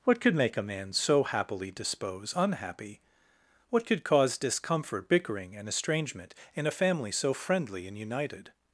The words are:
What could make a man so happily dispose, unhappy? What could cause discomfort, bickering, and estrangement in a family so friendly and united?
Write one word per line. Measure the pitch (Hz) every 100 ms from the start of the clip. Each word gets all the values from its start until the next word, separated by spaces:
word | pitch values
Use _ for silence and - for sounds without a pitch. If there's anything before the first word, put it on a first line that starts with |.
What | - 240
could | 247
make | 165 120 -
a |
man | 101 98 98
so | - - 143
happily | 131 110 98 98 95
dispose, | - 104 - 101 92 104
unhappy? | 175 202 175 92 90 107 101 _ _ _ _ _ _ _
What | 233 226
could | 202
cause | - 147 131 -
discomfort, | 135 - - 165 143 104 87
bickering, | 175 175 101 92 104
and | 104
estrangement | - - 156 147 - 92 - -
in | - 147
a |
family | - 185 170 107
so | - 139
friendly | - - 185 131 95 92
and | 104
united? | 107 123 147 92 - _ _